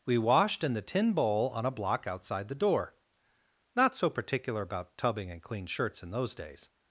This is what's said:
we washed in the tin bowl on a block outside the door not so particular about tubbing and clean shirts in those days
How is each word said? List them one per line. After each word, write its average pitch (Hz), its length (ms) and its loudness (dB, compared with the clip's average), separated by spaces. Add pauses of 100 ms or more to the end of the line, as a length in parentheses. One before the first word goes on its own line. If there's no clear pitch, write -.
we 123 120 4
washed 131 460 4
in 139 100 0
the 107 80 -2
tin 214 320 2
bowl 117 360 2
on 117 160 -2
a 131 60 0
block 110 360 -2
outside 95 400 -6
the 139 80 -6
door 143 420 2 (760)
not 247 200 4
so - 140 2
particular 113 540 -2
about 90 340 -6
tubbing 107 320 0
and 85 120 -10
clean 98 260 -8
shirts - 340 -4
in 90 100 -10
those 120 240 -4
days 76 360 -14 (200)